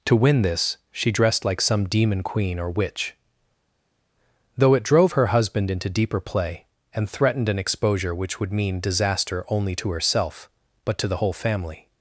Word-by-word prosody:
To 120 - +5
win 130 +3 +5
this, 85 -6 0
she 115 - 0
dressed 110 +1 +2
like 95 -2 -1
some 105 -3 +2
demon 105 -1 +1
queen 95 -4 -3
or 85 0 -4
witch, 85 - -3 1.4
though 135 +1 +6
it 135 - +3
drove 170 +4 +5
her 130 -3 +3
husband 105 -4 +1
into 95 +1 -4
deeper 110 0 -1
play 85 -2 -5 0.3
and 105 -2 -3
threatened 130 -4 +1
an 100 -2 0
exposure 95 -3 0
which 95 +8 -5
would 105 -2 -4
mean 100 -3 -2
disaster 95 -1 0
only 100 -4 -2
to 100 +2 -4
herself 80 -2 -1 0.4
but - - -2
to - - -1
the - - -3
whole - - -1
family. 95 -8 -5
100 Hz, 175 wpm, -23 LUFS, 95-115 Hz, 1.4 s, though